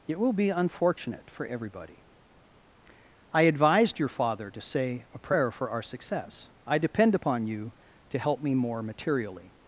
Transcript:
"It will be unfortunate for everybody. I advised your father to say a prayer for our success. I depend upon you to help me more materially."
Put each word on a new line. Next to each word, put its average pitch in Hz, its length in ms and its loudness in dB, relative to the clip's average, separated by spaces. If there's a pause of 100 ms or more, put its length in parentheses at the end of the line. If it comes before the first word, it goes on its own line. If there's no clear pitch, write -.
"It 160 120 -4
will 240 140 2
be 202 160 2
unfortunate 175 800 0
for - 160 -8
everybody. 104 580 -10 (1300)
I 160 100 6
advised 160 560 6
your 139 100 0
father 110 420 -2
to 107 100 -12
say 127 520 -4
a - 60 -14
prayer 143 320 0
for 123 180 -6
our 110 140 -4
success. - 680 -10 (180)
I 143 100 2
depend 202 380 4
upon 123 320 0
you 110 280 -6 (360)
to 131 100 -4
help 143 220 -2
me 143 140 0
more 120 260 -2
materially." 107 720 -6 (160)